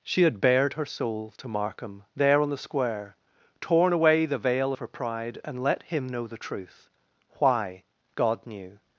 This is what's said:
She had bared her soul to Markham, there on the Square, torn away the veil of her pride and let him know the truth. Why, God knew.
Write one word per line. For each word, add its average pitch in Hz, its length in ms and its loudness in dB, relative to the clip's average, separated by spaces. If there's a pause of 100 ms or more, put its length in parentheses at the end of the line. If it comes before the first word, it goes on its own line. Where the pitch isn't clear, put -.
She - 200 2
had 123 180 2
bared 131 320 4
her 147 120 -4
soul 110 520 -4
to - 100 -12
Markham, 104 580 -6 (100)
there 143 260 4
on 147 80 0
the 143 80 -4
Square, 113 580 -4 (440)
torn 175 340 4
away 160 320 4
the 139 120 -2
veil 127 360 0
of 135 100 -4
her 120 80 -8
pride 117 560 -6
and 127 200 -8
let 139 200 0
him 135 260 -4
know 120 180 -6
the 110 100 -10
truth. - 480 -10 (540)
Why, 107 440 0 (320)
God 113 300 0
knew. 101 340 -12 (200)